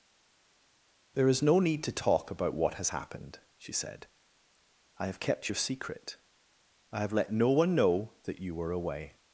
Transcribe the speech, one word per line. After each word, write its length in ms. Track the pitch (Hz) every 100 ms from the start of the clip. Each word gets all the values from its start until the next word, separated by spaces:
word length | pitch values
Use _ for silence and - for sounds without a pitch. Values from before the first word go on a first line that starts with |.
| _ _ _ _ _ _ _ _ _ _ _ 135
There 120 | 131
is 120 | 131
no 200 | 147 175
need 200 | 175 147
to 80 | -
talk 360 | - - 80 -
about 260 | 90 85
what 200 | 73 80
has 140 | - 92
happened," 540 | 73 - - 67 - _ _
she 160 | -
said. 320 | - - 50 - _ _ _ _ _ _ _ _ _
"I 120 | 95
have 120 | 95
kept 300 | - - -
your 80 | 101
secret. 600 | - 131 - - - - _ _ _ _ _ _ _
I 80 | 107
have 120 | 104
let 200 | 107 -
no 180 | 110 120
one 240 | 139 170
know 400 | 170 98 90 110 _ -
that 120 | 87
you 160 | 90
were 160 | 82 82
away. 480 | 90 85 73 76 _ _